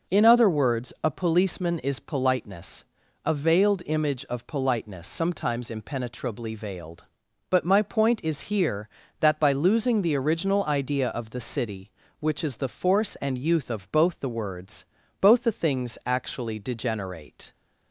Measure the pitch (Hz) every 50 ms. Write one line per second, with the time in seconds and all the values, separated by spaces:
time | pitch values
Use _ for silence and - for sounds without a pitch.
0 | _ _ 185 208 214 226 240 233 233 196 160 147 139 123 120 113 123 - - _
1 | - 156 - - 185 170 160 175 190 185 - - 180 175 175 160 - 139 139 -
2 | _ - 156 135 127 131 127 117 _ 110 95 85 85 - - - _ _ _ _
3 | _ _ _ _ _ - 156 143 143 160 165 180 202 208 208 185 - - 156 156
4 | 156 147 139 123 - - 123 123 - - - 139 131 131 123 117 - 107 98 87
5 | 85 - - - 165 175 170 - - 131 117 120 120 - 113 110 - - 147 131
6 | 123 117 - - - 123 107 113 117 110 110 104 110 104 95 87 82 80 85 -
7 | - _ _ _ _ _ _ _ _ _ - 180 - 170 190 208 208 _ - 220
8 | 214 226 240 - - 160 147 - - - 208 208 175 131 104 101 107 _ _ -
9 | _ _ _ _ 156 156 156 _ 156 143 139 139 151 185 220 226 214 247 233 214
10 | 180 165 147 139 131 151 165 165 170 196 196 202 - 147 147 143 135 123 147 139
11 | 131 120 - 117 113 110 - 123 - - - 143 120 107 101 95 95 _ _ _
12 | _ _ _ _ - 156 147 - - 147 127 - 139 127 - - - 180 190 208
13 | 220 - - - - 139 131 123 131 160 170 160 - - 117 101 95 _ - 151
14 | 165 180 - _ - 127 117 113 107 98 92 90 92 - - - - _ _ _
15 | _ _ _ _ - 202 233 240 - 233 214 _ - 151 135 127 127 120 - -
16 | _ 123 127 127 - - - - 120 113 110 107 104 127 123 117 - 120 110 107
17 | 98 92 90 82 76 - _ - - - _ _ _ _ _ _ _ _